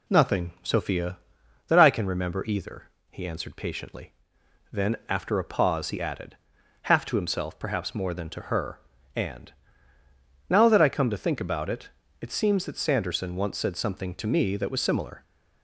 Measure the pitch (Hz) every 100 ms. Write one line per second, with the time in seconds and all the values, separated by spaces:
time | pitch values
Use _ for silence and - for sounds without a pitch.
0 | _ 185 127 98 87 - - 110 - 90
1 | 87 87 _ _ _ _ _ 170 156 -
2 | 98 90 90 92 107 101 - - - _
3 | _ - 90 82 - - 92 - 82 67
4 | - _ _ _ _ _ _ 101 98 113
5 | - 98 - 101 90 - 98 80 80 -
6 | 82 73 - - _ _ _ _ - 160
7 | - 110 87 - 78 - 104 98 - 107
8 | 92 87 82 - - 110 65 - _ _
9 | _ - 90 60 - - _ _ _ _
10 | _ _ _ _ _ 190 226 214 147 -
11 | 127 101 180 147 85 78 80 120 - _
12 | _ _ 120 - 208 196 - - - 131
13 | 90 - 90 90 98 - 104 87 104 92
14 | 92 87 107 160 101 98 101 127 - 135
15 | 67 69 _ _ _ _